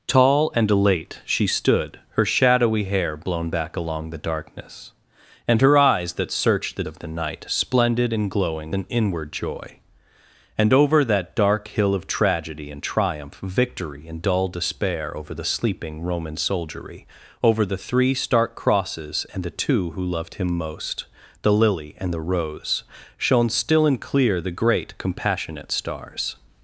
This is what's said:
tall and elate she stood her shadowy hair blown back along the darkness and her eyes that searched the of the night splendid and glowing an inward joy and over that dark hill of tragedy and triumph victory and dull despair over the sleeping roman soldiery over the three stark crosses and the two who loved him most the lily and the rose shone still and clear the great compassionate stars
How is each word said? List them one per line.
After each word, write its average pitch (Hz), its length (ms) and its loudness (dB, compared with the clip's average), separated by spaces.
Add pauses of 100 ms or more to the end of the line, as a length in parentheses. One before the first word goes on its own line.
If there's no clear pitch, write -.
tall 139 480 4
and 110 140 2
elate 98 560 2
she - 220 0
stood 87 520 0 (120)
her 110 140 2
shadowy 120 600 2
hair 92 300 -2
blown 82 340 -2
back 80 260 -4
along 80 340 -4
the 80 80 -8
darkness - 760 -8 (560)
and 113 140 4
her 143 160 6
eyes 110 360 2
that - 180 -4
searched - 440 0
the 95 100 -4
of 80 140 -10
the - 100 -10
night 80 400 -6
splendid 120 640 0
and 107 180 -2
glowing 80 440 -2
an 95 160 -2
inward 90 420 0
joy - 460 -8 (800)
and 107 120 4
over 143 320 6
that 101 320 0
dark 104 340 2
hill 101 260 2
of 90 120 -4
tragedy 78 640 -2
and 73 120 -10
triumph 78 580 -2
victory 92 680 -4
and 82 140 -8
dull 92 280 2
despair 85 680 -4
over 78 160 -10
the 80 120 -8
sleeping 82 580 -4
roman 82 340 -2
soldiery - 680 -6 (360)
over 110 220 4
the 92 140 -2
three 127 340 0
stark 117 420 0
crosses 90 800 -2
and 92 100 -4
the 87 80 -4
two 92 420 0
who 92 120 -4
loved 85 300 -4
him 87 200 -2
most - 520 -6 (340)
the 104 120 4
lily 98 440 2
and 92 160 -2
the 82 80 -2
rose 82 640 -2 (340)
shone 120 320 2
still 156 380 2
and 135 120 2
clear 113 440 2
the 90 80 -2
great 98 480 0
compassionate 90 720 -4
stars - 680 -8 (260)